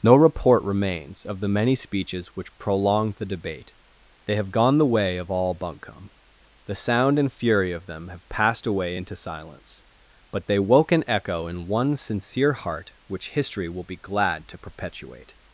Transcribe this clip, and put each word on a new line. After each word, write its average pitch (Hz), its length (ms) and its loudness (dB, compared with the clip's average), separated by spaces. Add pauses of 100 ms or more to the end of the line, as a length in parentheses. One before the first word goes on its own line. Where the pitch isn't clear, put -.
No 117 120 10
report 135 480 6
remains 95 600 -4
of 95 160 -8
the 104 60 -2
many 107 280 2
speeches 92 540 -6
which - 280 -12
prolonged 101 600 0
the 110 80 -6
debate; 82 500 -10 (500)
they 107 100 0
have 101 140 -2
gone 120 300 4
the 139 140 4
way 98 240 0
of 90 120 -8
all 92 240 0
buncombe; 87 560 -10 (560)
the 101 80 -8
sound 127 460 2
and 143 120 0
fury 101 400 2
of 87 140 -8
them 82 220 -12
have 87 200 -16
passed 110 380 0
away 92 320 -2
into 90 180 -8
silence; 80 680 -14 (480)
but 98 140 -6
they 101 120 2
woke 117 320 6
an 165 160 4
echo 90 420 -2
in 87 200 -8
one 127 280 0
sincere 135 580 -2
heart 82 400 -8 (140)
which - 240 -8
history 104 360 -4
will 87 160 -8
be 90 140 -10
glad 95 500 -2
to - 80 -16
perpetuate. - 760 -14 (200)